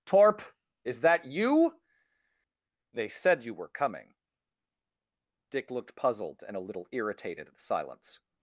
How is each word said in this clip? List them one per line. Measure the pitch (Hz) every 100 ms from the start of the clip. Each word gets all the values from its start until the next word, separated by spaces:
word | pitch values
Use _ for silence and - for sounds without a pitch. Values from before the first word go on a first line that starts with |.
"Torp, | - 196 208 208 - _ _ _
is | 117 113
that | 160 165
you? | 131 151 233 302 330 - _ _ _ _ _ _ _ _ _ _ _
They | 117 110
said | - 185 160
you | 117
were | 87 82
coming." | - 139 78 50 _ _ _ _ _ _ _ _ _ _ _ _ _ _
Dick | 135 -
looked | 123 110
puzzled | - 131 107 87 - -
and | 101
a |
little | 92 95 87
irritated | 131 107 101 95 78 73
at |
the | -
silence. | - 90 69 64 - - _ _